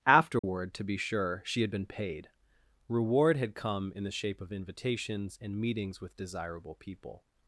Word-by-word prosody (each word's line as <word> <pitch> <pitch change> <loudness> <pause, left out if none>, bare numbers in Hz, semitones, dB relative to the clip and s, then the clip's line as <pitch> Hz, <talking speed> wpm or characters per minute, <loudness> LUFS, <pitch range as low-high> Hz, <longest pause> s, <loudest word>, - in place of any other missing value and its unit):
Afterward, 95 -1 +7
to - - -5
be 100 0 -2
sure, 95 -3 0
she 120 - +1
had 110 - +3
been 100 -1 -3
paid. - - -6 0.6
reward 125 +7 +6
had 120 -5 -1
come 100 -3 -3
in 100 - -6
the 100 - -3
shape 100 0 -3
of 95 - -11
invitations 100 0 -3
and 105 -2 -5
meetings 110 -4 -2
with 95 -1 -12
desirable 85 -3 -8
people. 95 -2 -14
100 Hz, 170 wpm, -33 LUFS, 95-110 Hz, 0.6 s, Afterward